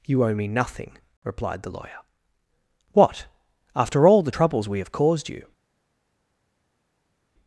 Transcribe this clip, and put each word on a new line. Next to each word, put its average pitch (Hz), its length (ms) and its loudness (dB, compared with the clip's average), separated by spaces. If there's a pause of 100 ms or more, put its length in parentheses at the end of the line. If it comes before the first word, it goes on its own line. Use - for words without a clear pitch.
"You 131 180 0
owe 110 100 0
me 104 140 -4
nothing," - 500 -8 (260)
replied - 400 -10
the - 60 -12
lawyer. - 320 -14 (920)
"What! - 360 2 (480)
After 139 320 4
all 208 140 8
the 135 100 -4
troubles 123 400 0
we 101 100 -4
have 92 140 -10
caused 151 360 -2
you!" - 180 -14 (2000)